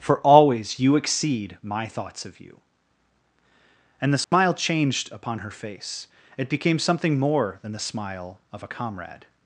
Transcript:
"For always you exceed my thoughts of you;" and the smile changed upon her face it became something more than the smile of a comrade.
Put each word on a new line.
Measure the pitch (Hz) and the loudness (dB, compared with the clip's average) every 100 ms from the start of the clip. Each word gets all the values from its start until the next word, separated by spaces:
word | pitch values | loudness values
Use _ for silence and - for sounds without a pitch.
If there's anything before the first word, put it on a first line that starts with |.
"For | - 143 | 2 2
always | 143 147 147 117 104 - | 8 10 10 2 -4 2
you | 131 | 4
exceed | 147 147 - 156 120 98 92 | 4 0 -2 -2 -2 -4 -10
my | 104 104 | -8 -6
thoughts | 110 - 95 - | -6 -8 -10 -12
of | 95 - | -16 -16
you;" | - - _ _ _ _ _ _ _ _ _ _ _ _ _ _ | -20 -20 _ _ _ _ _ _ _ _ _ _ _ _ _ _
and | 135 | 0
the | 139 | 0
smile | - 180 185 | 2 2 2
changed | 170 - 160 143 123 - | 0 -2 0 0 0 -8
upon | 104 - 110 | -10 -8 -8
her | 101 | -8
face | - 110 98 - - - _ _ - | -12 -14 -12 -12 -14 -16 _ _ -10
it | 131 | -6
became | 147 175 160 | -2 0 0
something | - 170 170 139 | 0 0 0 0
more | 139 151 104 95 | 2 0 -2 -6
than | 110 | -12
the | 107 | -10
smile | - 113 101 92 90 95 _ | -8 -8 -8 -10 -12 -16 _
of | 85 | -16
a | 98 | -14
comrade. | - 117 95 82 - - _ | -8 -8 -8 -14 -16 -20 _